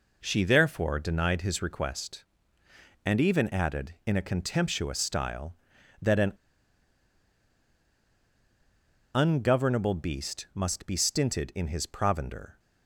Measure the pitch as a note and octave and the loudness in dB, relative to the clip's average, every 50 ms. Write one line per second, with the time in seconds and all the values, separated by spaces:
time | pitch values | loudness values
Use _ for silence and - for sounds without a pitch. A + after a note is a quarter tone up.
0 | _ _ _ _ - - - A2 F#2 F2 B2 D3 E3 D3+ - - E2 D#2 D2 D2+ | _ _ _ _ -8 -2 0 0 4 6 6 6 6 4 0 -2 -2 -2 -2 -2
1 | D2+ F2+ E2 E2 E2 F2 F2+ F2 F2+ G#2 F2 - - D#2+ - - D2+ C2+ - - | -2 -2 0 0 2 0 0 0 -2 -4 -4 -4 -4 -6 -4 -4 -6 -6 -4 -10
2 | - - - - _ _ _ _ _ _ _ _ _ _ - - - - _ _ | -12 -12 -14 -18 _ _ _ _ _ _ _ _ _ _ -20 -20 -20 -20 _ _
3 | _ G2 G#2 A2 D3+ G3 F#3+ E3 A#2 G#2 G2 F#2+ F2 D#2 D2 C#2+ C#2 D2+ - _ | _ 0 2 4 4 4 4 2 2 2 0 0 0 0 0 -4 -8 -8 -14 _
4 | _ A#2 G2+ F#2+ - - F#2+ F2+ F2 - - E3 F3 E3 - - E2 C#2+ C2+ - | _ -2 -2 -2 -2 -2 -4 -4 -4 -2 0 0 0 0 -2 -4 -4 -4 -2 -4
5 | - - - D#2+ C2+ B1 A#1+ B1 C#2+ E2 - _ _ _ _ _ - _ _ _ | -4 -2 -2 -2 -2 -2 -6 -8 -10 -12 -14 _ _ _ _ _ -20 _ _ _
6 | - A2 G#2+ G#2 G2+ G2 - _ _ _ _ _ _ _ _ _ _ _ _ _ | 2 2 4 4 4 2 0 _ _ _ _ _ _ _ _ _ _ _ _ _
7 | _ _ _ _ _ _ _ _ _ _ _ _ _ _ _ _ _ _ _ _ | _ _ _ _ _ _ _ _ _ _ _ _ _ _ _ _ _ _ _ _
8 | _ _ _ _ _ _ _ _ _ _ _ _ _ _ _ _ _ _ _ _ | _ _ _ _ _ _ _ _ _ _ _ _ _ _ _ _ _ _ _ _
9 | _ _ - B2+ D3 E3 D#3+ C#3+ G#2+ B2 B2+ B2+ C3+ C3 B2 A#2 G2 G#2 G2 E2 | _ _ 2 2 4 4 4 2 4 4 4 4 4 2 2 2 2 2 0 0
10 | - F2 D2 C2+ - - - - - _ _ G2+ F#2+ F2+ - - - - F#2+ E2+ | -2 -4 -4 -4 -6 -8 -10 -12 -14 _ _ -4 -4 -4 -4 -6 -6 -6 -2 0
11 | - - _ D3+ C#3 B2 - - C#2+ C2+ - G2 F2 C#2+ D#2+ D#2+ - - - - | -2 0 _ 0 0 0 0 -2 -6 -4 -4 -4 -4 -2 -4 -4 -6 -8 -4 0
12 | G#2 G2+ G2 D#2+ C2+ B1+ - - - - - _ _ _ _ _ _ | 0 0 2 0 -4 -8 -10 -12 -14 -16 -20 _ _ _ _ _ _